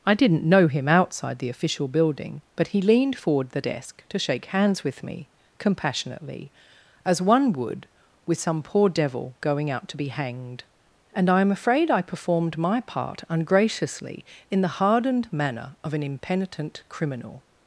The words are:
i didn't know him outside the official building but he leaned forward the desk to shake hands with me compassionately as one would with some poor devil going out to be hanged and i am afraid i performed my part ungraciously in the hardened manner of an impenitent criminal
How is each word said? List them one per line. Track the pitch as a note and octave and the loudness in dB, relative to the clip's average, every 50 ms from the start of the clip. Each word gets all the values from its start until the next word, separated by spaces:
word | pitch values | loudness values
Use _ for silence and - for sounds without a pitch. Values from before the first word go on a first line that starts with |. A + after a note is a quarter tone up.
| _ | _
i | G3 G#3 | 2 4
didn't | G#3 C#4 A#3 E3 D3 - | 4 6 4 4 4 4
know | D#3+ F3+ G3 F3+ | 6 6 8 6
him | D3+ B2+ D3+ C3 | 6 2 0 2
outside | C#3+ E3 F#3 F3+ - - - - B2+ B2+ B2+ | 4 6 6 4 2 -4 -10 -8 -8 -6 -6
the | C3 B2 | -6 -8
official | A#2+ - - D#3+ - - D3 | -4 -4 -4 -4 -2 -2 -4
building | C3 C3 D#3+ E3 D#3 C#3+ - - - - D3 _ _ _ | 0 2 2 2 2 0 -4 -8 -12 -12 -14 _ _ _
but | - E3 | -4 -4
he | - - G3+ | 0 0 0
leaned | F#3 G#3 A3+ B3 C4+ C#4 B3+ | 4 4 4 4 4 0 -4
forward | - - F3 D3 C#3 C3 C3 | -2 0 2 2 2 0 -2
the | - | -4
desk | C#3+ C3 A#2+ B2+ B2 - - - - _ _ | -4 -4 -4 -6 -6 -10 -16 -20 -20 _ _
to | - G3 | -6 -4
shake | - - C3+ B2 - | -2 -2 -2 -4 -4
hands | - - F#3+ G3+ G3+ G3 - - | -4 0 2 2 2 2 0 -4
with | D3 B2 - | -6 -6 -6
me | - - - - D3+ _ _ _ _ _ _ | -10 -10 -10 -10 -14 _ _ _ _ _ _
compassionately | _ - G#3 F#3+ - - D3 A2+ - - - - - D#3 C#3 - - - C#3 _ _ - _ - - _ _ _ _ _ | _ 0 0 0 0 -2 -4 -4 -4 -8 -8 -10 -12 -12 -12 -12 -12 -14 -16 _ _ -20 _ -20 -20 _ _ _ _ _
as | F#3+ F3+ D#3+ | 0 0 2
one | F#3 F#3+ A3+ C4+ C#4+ B3+ F3 | 4 4 4 4 4 2 0
would | C3 A#2+ - - - - _ _ _ _ _ _ _ _ | -2 -4 -6 -6 -10 -12 _ _ _ _ _ _ _ _
with | - E3 - | -2 -2 0
some | - F3 D#3+ D#3 | 0 -2 -2 -2
poor | C#3 - - G3+ G#3 G3 | -4 0 2 4 4 4
devil | D#3 - D3+ C#3 B2+ A#2+ - C3 - _ | 4 2 0 0 -2 -6 -8 -8 -12 _
going | - D3+ C#3+ C#3+ D3+ D3 | -2 0 0 0 -2 -2
out | C3+ B2 - | -4 -6 -8
to | - - | -10 -8
be | C#3+ D3 C#3 | -6 -6 -6
hanged | A#2 D3+ C#3+ B2+ A#2+ B2+ B2+ B2 B2+ B2 - _ _ _ _ _ _ _ _ _ - | -4 -4 -4 -4 -6 -8 -12 -12 -14 -14 -16 _ _ _ _ _ _ _ _ _ -2
and | G3+ F#3 F#3 | 0 2 4
i | F#3 F#3+ | 4 4
am | G3 G3 | 4 4
afraid | G3 - - A#3+ B3 D4 E4+ E4 | 2 2 0 2 2 2 2 2
i | C4+ F#3+ F3 | 2 0 0
performed | - - - - - F3 E3 E3+ E3 D#3+ D#3 | -4 -10 -8 -2 0 0 0 0 -2 -2 -2
my | E3 F3 G#3+ B3+ | 0 0 0 -2
part | - - - C3 B2+ - - - - | -4 -4 -6 -6 -6 -6 -8 -14 -8
ungraciously | - E3+ D#3+ D#3+ - F#3+ F#3+ G#3+ A3 - - D#3 C#3 - - - - - - - - - - _ _ | -4 -4 -4 0 4 4 4 4 2 0 -4 -6 -6 -6 -12 -12 -12 -14 -14 -16 -20 -20 -20 _ _
in | - F#3+ | 0 0
the | F#3+ E3+ - | 0 0 0
hardened | - G3 G3+ A3 A#3+ A#3 C4+ B3+ B3 A#3 - - | 0 2 4 4 2 2 0 0 -2 -2 -2 -2
manner | D3 D3 C#3 A#2 A2+ B2 C3 - _ - | -2 -2 -2 -4 -6 -10 -14 -16 _ -8
of | D#3+ C#3+ | -6 -4
an | D3+ D3 | -4 -4
impenitent | C#3 C#3 C3+ - - F#3 F#3 F#3+ - - - D3 D3+ _ - _ _ | -4 -6 -8 -4 -2 -2 -2 -2 -4 -6 -8 -8 -8 _ -14 _ _
criminal | - - E3+ C#3+ C3 A#2 - G#2+ - C3 _ _ _ _ _ | -6 -4 -4 -4 -4 -6 -10 -14 -16 -18 _ _ _ _ _